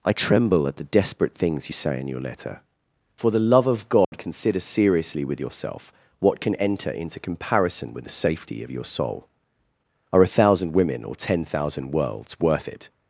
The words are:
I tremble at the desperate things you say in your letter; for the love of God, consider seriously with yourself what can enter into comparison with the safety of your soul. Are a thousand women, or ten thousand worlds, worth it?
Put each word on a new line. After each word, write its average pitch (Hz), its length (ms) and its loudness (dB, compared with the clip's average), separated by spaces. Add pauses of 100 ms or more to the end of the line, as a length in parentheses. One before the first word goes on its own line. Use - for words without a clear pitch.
I 101 100 2
tremble 98 540 4
at 69 120 -6
the 76 60 -10
desperate - 500 0
things 80 340 -2
you - 60 -6
say 67 280 -2
in 67 80 -8
your 64 140 -8
letter; 60 400 -10 (540)
for 117 160 2
the 110 80 2
love 120 260 4
of 120 240 -2
God, 101 300 4
consider 92 400 -2
seriously 87 680 0
with 69 140 -6
yourself - 520 -8 (280)
what 95 200 2
can 107 160 -2
enter 101 340 -2
into 80 280 -8
comparison 87 760 -2
with 60 100 -12
the - 60 -14
safety 78 520 -2
of 60 80 -12
your 64 140 -8
soul. - 460 -4 (840)
Are 92 100 8
a 90 120 4
thousand 92 400 4
women, 76 320 2
or 55 100 -10
ten 85 300 -2
thousand 73 460 -6
worlds, 62 460 -4
worth 78 300 2
it? - 220 -16 (200)